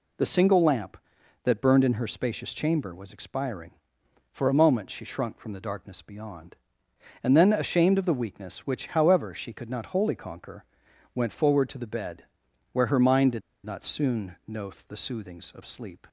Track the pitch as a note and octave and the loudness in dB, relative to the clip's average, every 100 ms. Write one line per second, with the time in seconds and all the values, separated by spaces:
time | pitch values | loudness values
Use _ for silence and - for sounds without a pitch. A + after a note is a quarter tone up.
0 | _ _ C3+ - F#3+ F#3 E3 B2+ F#2+ - | _ _ 0 4 4 6 4 2 -4 -16
1 | _ _ _ _ - A2 C3+ C3+ C3 A2 | _ _ _ _ -2 2 6 6 4 0
2 | A#2 - B2 A2 A2+ - D3+ E3 G2+ F2 | -4 -4 -6 -6 -10 -4 -2 -2 -4 -12
3 | G2 G2 - C3+ C#3 F#2+ E2 _ _ _ | -16 -14 -10 -6 -4 -6 -12 _ _ _
4 | _ _ _ - C3+ C#3 D#3+ A#2+ F#2 - | _ _ _ -2 2 6 4 4 -2 -12
5 | A2 - A#2 - A2 G2 G#2 G2+ - G2 | -10 -4 -4 -6 -10 -8 -6 -8 -10 -16
6 | - G#2 G#2+ E2+ E2 - _ _ _ _ | -14 -12 -12 -12 -16 -20 _ _ _ _
7 | - - B2 C#3+ G3 G3 C#3+ F3+ F3 G3 | -20 -4 4 6 6 4 0 2 4 4
8 | F3+ C3 A2+ - F#2+ - - C3 - D#3+ | 2 -2 -4 -6 -14 -10 -6 -6 -2 2
9 | D#3 F3+ G#2 E2+ - - A2+ B2 - F#3 | 4 4 0 -10 -12 -12 -8 -8 -4 -2
10 | G#3 A#2 F#2 E2+ - F2+ _ _ _ _ | -2 -4 -10 -12 -14 -18 _ _ _ _
11 | _ B2 A#2 - D3+ C#3+ C3 B2+ A2+ A2+ | _ -4 -4 2 2 4 0 -4 -8 -8
12 | F#2+ E2 _ _ _ _ _ B2+ A#2+ C3 | -8 -12 _ _ _ _ _ -2 2 4
13 | B2+ C3 C3+ A#2 _ _ G#2+ F#2+ - - | 4 6 4 2 _ _ -12 -8 -8 -2
14 | C#3 A#2 F#2+ F2 - A2 G2+ - _ G#2 | -2 -2 -6 -12 -12 -8 -8 -12 _ -10
15 | - A#2 G2 E2+ - - - - A2 E2+ | -8 -8 -10 -14 -16 -16 -14 -12 -12 -14
16 | - | -20